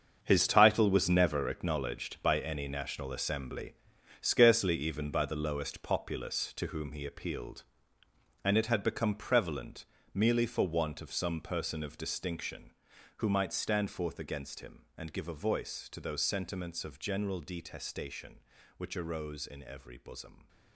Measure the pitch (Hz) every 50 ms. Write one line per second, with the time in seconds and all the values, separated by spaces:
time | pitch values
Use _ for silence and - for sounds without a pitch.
0 | _ _ _ _ _ - 101 87 - - - 107 107 110 104 - 110 101 95 95
1 | - 92 90 90 90 85 76 73 67 64 69 - - 85 80 73 65 60 60 -
2 | - - - - - 82 78 78 67 78 78 73 71 69 69 71 69 - - -
3 | 71 65 65 62 - - 76 71 67 62 - 69 57 53 - _ _ - _ _
4 | _ - - - - - - - 120 117 110 - - 90 85 71 73 80 71 73
5 | 73 73 73 78 76 71 76 73 76 76 73 71 71 - - - - - 98 -
6 | - - 78 64 58 57 - - - - - - 87 80 - 78 76 69 76 76
7 | 71 71 - - - 87 76 65 58 58 55 - - _ _ _ _ _ _ _
8 | _ _ _ _ _ _ _ _ - 101 101 107 110 - 120 101 - 113 - -
9 | 113 107 101 - - - 127 120 98 85 76 67 58 57 - - - _ _ _
10 | _ _ _ 95 107 117 120 120 120 110 - - 104 87 80 82 80 78 73 -
11 | 80 71 - - 90 87 85 80 - - 90 85 78 - - 78 76 73 - -
12 | 80 73 - - - 87 85 80 - - - 50 50 52 _ _ _ _ - -
13 | - - _ - - 104 101 98 95 - - - - - 107 104 104 98 - -
14 | 90 82 80 - 78 - 78 73 69 - - - 62 55 50 50 - _ _ -
15 | 82 82 - 95 80 85 80 76 98 110 104 76 - - - - - - - -
16 | 76 80 76 73 - - - 98 90 - - 92 90 87 82 - - 76 69 -
17 | - 101 98 101 104 98 95 87 - - 90 85 - - - 73 - - - 82
18 | 76 71 - - - 57 57 - - _ _ - - - _ - 92 85 - 92
19 | 85 82 82 80 78 76 76 71 - - 69 69 67 60 67 67 - 62 62 58
20 | _ 64 64 - - 50 50 50 - _ _ _ _ _ _